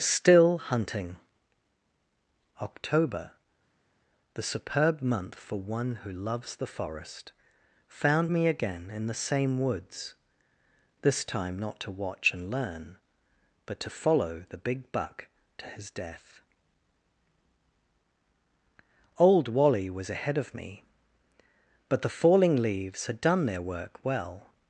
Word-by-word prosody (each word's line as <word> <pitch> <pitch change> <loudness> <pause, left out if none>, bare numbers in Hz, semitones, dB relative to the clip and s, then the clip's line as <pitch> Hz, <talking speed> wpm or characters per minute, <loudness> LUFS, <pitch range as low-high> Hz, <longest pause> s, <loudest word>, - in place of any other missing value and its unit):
STILL 175 -1 +8
HUNTING 105 - -4 1.4
October, 155 +2 -1 1.0
the - - -6
superb 155 0 0
month 120 -8 -2
for 105 - -8
one 115 +5 -4
who 100 -2 -11
loves 115 +6 -6
the - - -5
forest, 80 0 -10 0.5
found 160 +3 +2
me 165 -1 +2
again 100 - -2
in 110 +1 -5
the 115 - -5
same 135 -2 0
woods, 130 -2 -4 0.9
this - - +2
time 90 +1 -5
not 105 0 -7
to - - -8
watch 95 -1 0
and, 90 +3 -9
learn, 100 - -6 0.7
but - - -9
to - - -6
follow 85 - 0
the 90 - -12
big 125 +6 -6
buck - - -6 0.3
to - - -12
his 105 -1 -13
death. 85 -1 -13 2.8
Old 175 -5 +7
Wally 125 -6 +3
was 95 0 -8
ahead 145 +1 -3
of 135 - -3
me; 100 -4 -13 1.0
but - - 0
the - - -2
falling 170 -6 +6
leaves 95 -3 -3
had 120 -3 -7
done 170 -1 +4
their 95 -6 -3
work 90 -1 -9
well. 95 -10 -5
115 Hz, 120 wpm, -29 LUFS, 95-145 Hz, 2.8 s, STILL